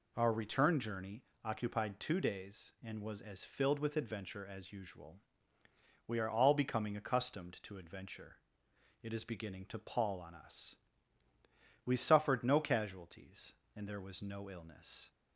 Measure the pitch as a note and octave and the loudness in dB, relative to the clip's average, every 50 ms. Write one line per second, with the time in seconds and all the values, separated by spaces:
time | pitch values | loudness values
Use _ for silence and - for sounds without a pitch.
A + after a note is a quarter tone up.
0 | _ _ _ A#2+ A#2 A#2 A2 A2 A2+ - - - C#3 E3+ F3 C3+ G#2+ A2 G2+ F#2+ | _ _ _ 4 4 4 4 2 -2 0 4 6 6 6 6 4 2 -2 -4 -4
1 | F#2 F#2+ G2+ - _ _ _ _ - A2+ A2 - - A#2 - A#2 A2 G#2+ G2 - | -6 -8 -8 -10 _ _ _ _ -4 -4 -2 0 -2 0 2 2 0 0 -2 -6
2 | - - E3 F#3+ D3 A#2 G2+ F#2+ F#2+ G2 G2 - - - _ _ - A2+ A2+ A2 | -2 0 0 2 2 0 -2 -2 -8 -12 -12 -14 -16 -16 _ _ -10 -8 -6 -4
3 | G2+ A2 G#2+ G2+ G#2 G#2+ G2 - - - - - C3+ C#3 D3 C#3+ D3 C#3+ - D#3 | -4 -4 -6 -6 -8 -10 -10 -10 -10 -12 0 2 4 4 4 4 2 0 0 0
4 | C3 A2+ A2 G2+ G2 - - G#2 G2 G2 G2 G2 F#2+ - G#2 G2 F#2+ F2 - F2 | -2 0 -4 -6 -6 -6 -8 -8 -8 -8 -10 -10 -10 -10 -10 -12 -12 -12 -14 -14
5 | D#2+ D2+ E2+ G2+ _ _ _ _ _ _ _ _ _ - _ _ _ _ _ _ | -16 -16 -16 -18 _ _ _ _ _ _ _ _ _ -20 _ _ _ _ _ _
6 | _ - A#2 A#2 A2+ A2 G#2+ A2+ B2+ C#3 D3 C#3+ C#3 - - A2+ G#2+ G#2+ G2+ G#2 | _ -2 0 0 2 2 4 8 8 8 8 6 2 2 2 0 0 0 -4 -6
7 | - - - B2 - - - G2 F2 F2+ F2 - - - G2+ F#2+ F2 E2 G2 F#2+ | -2 2 2 2 2 0 -6 -8 -10 -10 -12 -14 -12 -12 -12 -12 -10 -10 -10 -10
8 | F#2 F#2 - - E2+ C#2+ - _ _ _ _ _ _ _ _ _ _ _ _ _ | -8 -8 -10 -12 -14 -16 -18 _ _ _ _ _ _ _ _ _ _ _ _ _
9 | - A2+ A2+ A2 - - A#2 G2 A#2 G#2 F#2+ F#2 F#2+ - - A2 _ - - B2 | -6 -4 -4 -4 -4 -6 -6 -4 -4 -6 -6 -8 -8 -8 -8 -10 _ -4 0 0
10 | A2+ G#2 G2 F2+ F2 E2 E2+ D#2+ - - - - - - - _ _ _ _ _ | 0 0 0 -4 -6 -12 -14 -16 -16 -14 -12 -12 -12 -12 -14 _ _ _ _ _
11 | _ _ _ _ _ _ _ _ _ _ _ _ _ - _ _ _ B2+ B2+ B2 | _ _ _ _ _ _ _ _ _ _ _ _ _ -20 _ _ _ 0 2 2
12 | - - D#3+ D3+ - - C3 A#2 - B2 C#3 D#3 D3+ - C3+ A2+ G#2+ G2 F2+ F#2 | 8 8 8 8 8 4 2 2 4 4 4 4 6 4 2 2 2 -2 -6 -10
13 | F2 - - - - C#2 F2+ - - - - _ _ _ _ G#2+ G#2 G2+ G#2 G2+ | -12 -14 -14 -16 -16 -16 -14 -12 -12 -12 -14 _ _ _ _ -8 -6 -6 -6 -6
14 | F#2+ G2 F#2 - G#2+ G2+ G2+ G2+ G2+ G2 F#2+ F2 E2 E2 D#2+ - - - - - | -8 -8 -8 -6 -6 -4 -6 -6 -6 -6 -8 -10 -10 -14 -18 -14 -12 -10 -8 -8
15 | - - _ _ _ _ _ | -10 -12 _ _ _ _ _